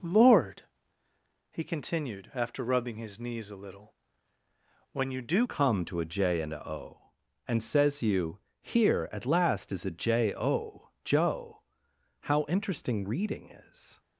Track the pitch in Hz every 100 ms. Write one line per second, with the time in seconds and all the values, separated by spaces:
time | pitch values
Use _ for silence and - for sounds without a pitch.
0 | 170 196 247 208 101 - - _ _ _
1 | _ _ _ _ _ - 151 156 - 165
2 | 143 98 92 127 117 - 120 127 120 110
3 | 110 101 120 117 101 98 98 95 107 _
4 | _ _ _ _ _ _ _ _ _ 135
5 | 135 131 117 185 247 - 139 101 82 85
6 | 80 98 92 85 78 76 - 78 67 -
7 | _ _ _ _ - 117 - 143 147 -
8 | 110 95 82 92 _ _ - 233 208 92
9 | 80 107 120 170 170 104 - 95 95 85
10 | 117 117 113 98 120 143 - - - _
11 | - 147 170 80 55 - _ _ _ _
12 | _ _ - 147 147 180 202 175 - 110
13 | 98 139 202 - - - - - - -
14 | _